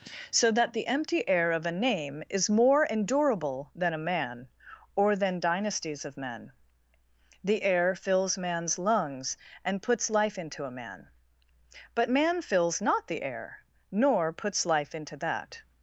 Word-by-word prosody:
So 230 Hz, -, +6 dB
that 235 Hz, +1 st, +2 dB
the 225 Hz, -, -3 dB
empty 310 Hz, +7 st, 0 dB
air 170 Hz, -3 st, +4 dB
of 165 Hz, -1 st, -1 dB
a -, -, 0 dB
name 165 Hz, -, -1 dB
is 195 Hz, -1 st, +1 dB
more 260 Hz, +8 st, +6 dB
endurable 215 Hz, -, 0 dB
than 175 Hz, -1 st, 0 dB
a 155 Hz, -, -4 dB
man, 150 Hz, -7 st, -3 dB, 0.5 s
or 205 Hz, +1 st, +4 dB
than 190 Hz, -2 st, -1 dB
dynasties 170 Hz, -4 st, -2 dB
of 145 Hz, -2 st, -10 dB
men; 120 Hz, -5 st, -9 dB, 0.9 s
the 210 Hz, +2 st, +1 dB
air 185 Hz, -1 st, +3 dB
fills 190 Hz, 0 st, +1 dB
man's 170 Hz, -2 st, -2 dB
lungs 170 Hz, -11 st, 0 dB, 0.3 s
and 190 Hz, +2 st, -2 dB
puts 240 Hz, -2 st, +1 dB
life 210 Hz, -2 st, +1 dB
into 155 Hz, -4 st, -7 dB
a 135 Hz, -, -8 dB
man, 100 Hz, -, -12 dB, 0.8 s
but 235 Hz, +1 st, +1 dB
man 315 Hz, +7 st, +2 dB
fills 175 Hz, -, +1 dB
not 435 Hz, -, +1 dB
the -, -, -4 dB
air, -, -, -8 dB, 0.3 s
nor 200 Hz, -, +3 dB
puts 205 Hz, +6 st, -1 dB
life 155 Hz, -3 st, 0 dB
into 150 Hz, -1 st, -9 dB
that. -, -, -5 dB
185 Hz, 155 wpm, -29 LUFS, 155-220 Hz, 0.9 s, So